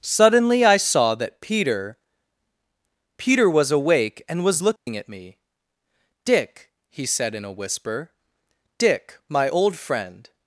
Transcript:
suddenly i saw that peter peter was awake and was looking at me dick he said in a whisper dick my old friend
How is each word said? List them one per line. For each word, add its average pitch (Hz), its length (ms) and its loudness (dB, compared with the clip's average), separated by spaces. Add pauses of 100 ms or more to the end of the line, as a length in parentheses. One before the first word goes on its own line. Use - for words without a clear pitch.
suddenly 233 640 2
i 202 120 6
saw 120 380 0
that - 260 -8
peter 113 580 -4 (1200)
peter 247 280 2
was 151 240 2
awake 143 560 0
and 170 160 -4
was 175 200 0
looking 196 340 -2
at 104 140 -12
me 95 300 -18 (840)
dick - 460 -2 (180)
he - 160 -12
said 117 300 -4
in 104 100 -10
a 101 80 -10
whisper 110 600 -8 (680)
dick - 400 0 (100)
my 139 220 -2
old 175 260 0
friend 104 540 -8 (160)